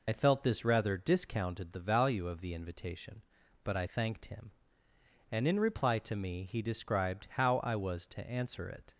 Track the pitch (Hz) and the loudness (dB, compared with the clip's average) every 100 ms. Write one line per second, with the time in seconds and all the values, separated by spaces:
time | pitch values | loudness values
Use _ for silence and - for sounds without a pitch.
0 | - 110 143 135 127 110 117 113 101 95 | -2 4 4 6 2 2 4 4 4 0
1 | - 180 - 110 90 90 85 92 90 110 | 2 2 2 -2 -2 -2 -8 -6 2 4
2 | 135 107 87 82 90 85 82 - 90 85 | 4 2 -2 -4 -4 -6 -6 -8 -8 -8
3 | - 110 _ _ _ _ - 95 90 - | -10 -16 _ _ _ _ -4 -2 -2 -2
4 | 113 110 - 101 117 _ _ _ _ _ | -2 -4 -10 -12 -14 _ _ _ _ _
5 | _ _ _ 110 135 202 220 220 131 113 | _ _ _ 0 2 4 0 2 2 2
6 | - 104 95 90 92 117 110 113 - 101 | -2 -4 -2 -4 -4 -4 -2 -6 0 0
7 | 92 95 - - 131 127 - 113 95 87 | 0 -2 -8 0 2 2 0 -2 -2 -4
8 | - - 87 123 123 - 90 - - | -6 -10 -6 -4 -4 -6 -10 -10 -14